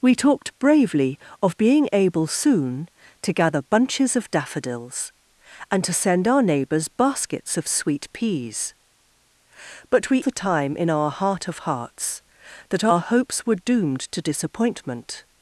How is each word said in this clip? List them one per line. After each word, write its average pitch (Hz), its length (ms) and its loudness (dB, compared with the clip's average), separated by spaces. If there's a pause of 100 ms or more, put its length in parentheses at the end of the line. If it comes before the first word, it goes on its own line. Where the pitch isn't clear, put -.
We 254 140 6
talked - 420 0
bravely 185 600 2 (240)
of 185 140 0
being 262 360 4
able 185 320 2
soon 151 640 0 (320)
to 190 120 -2
gather 156 280 2
bunches 247 540 2
of 240 160 -2
daffodils, 123 800 -6 (580)
and 190 140 0
to 180 100 -4
send 180 340 2
our 262 140 4
neighbours 156 460 0
baskets - 680 -2
of 160 120 -4
sweet - 440 -4
peas. 135 640 -6 (1160)
But - 180 2
we 262 120 4
the - 100 -2
time 151 460 -2
in 170 120 0
our 151 220 0
heart 190 380 -4
of 165 100 -10
hearts, - 640 -8 (460)
that 196 160 -2
our 175 160 4
hopes - 440 -2
were 226 120 2
doomed 180 440 0 (120)
to 175 80 -6
disappointment. 156 1040 -4 (160)